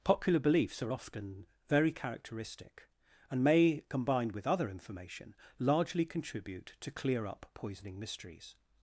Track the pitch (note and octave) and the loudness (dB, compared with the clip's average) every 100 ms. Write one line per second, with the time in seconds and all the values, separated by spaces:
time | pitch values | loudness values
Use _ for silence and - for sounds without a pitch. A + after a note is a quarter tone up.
0 | - G3 - E3 D3 E3 A2+ - A2+ B2+ | 4 4 4 4 4 4 2 -2 -4 -4
1 | - A2 G2 F#2+ - _ _ C#3+ D#3+ D#3 | -6 -10 -10 -12 -18 _ _ 4 4 0
2 | C3 A2+ - A2+ A2 - - - - _ | -8 -8 -10 -10 -10 -12 -18 -20 -20 _
3 | _ _ _ B2+ C3+ E3 E3+ D3 - C#3 | _ _ _ 2 6 8 6 4 -4 -2
4 | A#2+ B2+ A#2 G2+ B2+ F3+ A2+ F#2+ - F#2+ | 2 2 0 -2 0 0 0 -6 -10 -12
5 | F#2 - - - - _ B2+ D#3 F3 F3 | -10 -14 -16 -20 -20 _ 2 2 2 0
6 | E3 E3+ - G#2+ G2 F#2 - - - - | -2 -2 -6 -10 -8 -12 -12 -12 -12 -4
7 | C#3 B2 G#2 - - - A2 G2 G2+ F#2+ | 0 0 -2 -8 -14 -10 -10 -8 -12 -10
8 | G#2+ - F#2 D#2+ - - _ _ | -10 -10 -12 -16 -20 -20 _ _